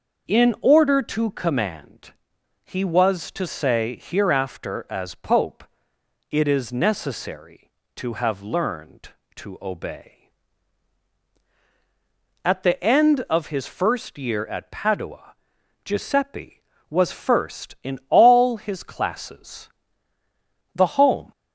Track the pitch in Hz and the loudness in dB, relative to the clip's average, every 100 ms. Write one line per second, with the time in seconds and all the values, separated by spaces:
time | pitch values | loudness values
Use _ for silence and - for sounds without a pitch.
0 | _ _ - 220 240 - 240 302 285 277 | _ _ 0 4 4 4 6 6 6 0
1 | - - 226 - 175 131 101 80 - - | 0 -4 -4 -2 -2 0 -2 -6 -18 -20
2 | - _ _ _ _ _ _ 185 190 170 | -20 _ _ _ _ _ _ -6 0 2
3 | 190 185 - - 180 - 139 117 113 117 | 2 0 -8 -8 -8 -2 0 0 -2 -6
4 | - 180 196 139 131 - 104 104 - 101 | -6 -2 0 0 -2 -8 -8 -8 -6 -8
5 | 92 - - 233 80 _ - _ _ _ | -8 -12 0 0 0 _ -20 _ _ _
6 | _ _ _ 151 143 139 117 123 185 214 | _ _ _ 0 2 0 -2 0 0 0
7 | 147 - - 76 82 82 _ _ _ - | -6 -8 -10 -12 -16 -20 _ _ _ -10
8 | 123 110 120 98 101 160 135 80 76 - | -8 -2 -4 -4 -4 -4 -2 -6 -12 -20
9 | - _ _ - 104 92 98 90 92 71 | -20 _ _ -16 -14 -10 -8 -6 -8 -10
10 | - _ _ _ _ _ _ _ _ _ | -16 _ _ _ _ _ _ _ _ _
11 | _ _ _ _ _ _ _ _ _ _ | _ _ _ _ _ _ _ _ _ _
12 | _ _ _ _ 170 190 180 - 208 277 | _ _ _ _ -2 0 0 0 2 4
13 | 302 294 - 165 151 143 - - 196 240 | 4 2 0 -2 -2 -6 -6 -2 0 0
14 | - - 127 107 107 98 - - 214 180 | -6 -8 -4 -4 -4 -8 -10 -4 -2 -2
15 | 85 69 - _ _ _ _ _ - 196 | -6 -12 -20 _ _ _ _ _ -6 -6
16 | - 277 269 - - _ _ _ _ 160 | 0 -2 -2 -10 -14 _ _ _ _ 0
17 | 175 - - 208 80 - - - 131 135 | 0 -2 0 0 0 -14 -18 -12 -10 -10
18 | _ 175 240 247 247 226 - 190 - - | _ 8 8 8 4 -2 -8 -10 -12 -6
19 | 98 82 - - - - - _ _ _ | -4 -4 -16 -18 -20 -20 -20 _ _ _
20 | _ _ _ _ _ _ _ - 180 - | _ _ _ _ _ _ _ 0 0 4
21 | 285 113 - _ _ | 4 4 -6 _ _